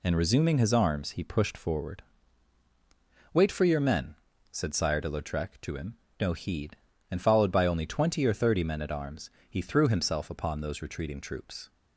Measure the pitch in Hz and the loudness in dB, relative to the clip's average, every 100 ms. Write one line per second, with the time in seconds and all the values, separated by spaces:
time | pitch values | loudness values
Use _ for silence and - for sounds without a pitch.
0 | 90 85 85 127 165 147 110 120 92 73 | 4 4 4 4 4 4 4 4 4 0
1 | 69 - 85 - 101 - - 78 73 85 | -6 -8 -4 0 0 -2 -4 -4 -4 -12
2 | - _ _ _ _ _ _ _ _ _ | -18 _ _ _ _ _ _ _ _ _
3 | _ _ _ 160 196 - 185 156 139 90 | _ _ _ 4 4 4 4 4 4 2
4 | 65 - _ _ _ - 82 - 78 76 | -2 -14 _ _ _ -6 -4 0 0 0
5 | 76 73 - 78 78 - - 69 90 - | -2 -6 -4 -4 -4 -8 -8 -8 -8 -12
6 | _ _ 95 80 - 82 73 - _ _ | _ _ -2 -2 -4 -6 -6 -14 _ _
7 | _ 90 113 110 101 95 90 85 80 - | _ -2 4 4 4 4 2 0 -2 -2
8 | 165 160 131 101 117 101 80 78 73 76 | -2 0 0 2 2 2 0 -4 -4 -6
9 | 71 78 - _ _ 95 - 143 147 98 | -6 -10 -16 _ _ -8 -2 2 2 2
10 | - 78 - - 82 76 76 71 73 - | 0 -4 -4 -6 -4 -4 -6 -6 -8 -6
11 | 78 69 - 64 - - - _ _ | -8 -8 -8 -10 -10 -18 -18 _ _